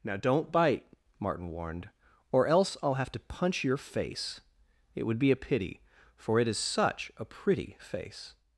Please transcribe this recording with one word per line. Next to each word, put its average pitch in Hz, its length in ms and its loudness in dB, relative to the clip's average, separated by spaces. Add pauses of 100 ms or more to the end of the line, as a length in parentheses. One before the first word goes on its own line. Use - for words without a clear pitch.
"Now 101 140 -4
don't 131 360 2
bite," 165 360 4 (320)
Martin 87 300 -4
warned, 85 400 -8 (420)
"or 131 160 6
else 180 340 2
I'll 139 140 0
have 131 180 -2
to 113 60 -6
punch - 440 -4
your 135 140 2
face. - 640 -6 (540)
It - 80 -4
would 113 160 0
be 139 120 4
a 127 60 4
pity, 95 440 -4 (340)
for 110 240 0
it 120 80 4
is 107 120 -2
such - 580 0
a 113 80 -10
pretty - 540 -2
face." - 560 -10 (240)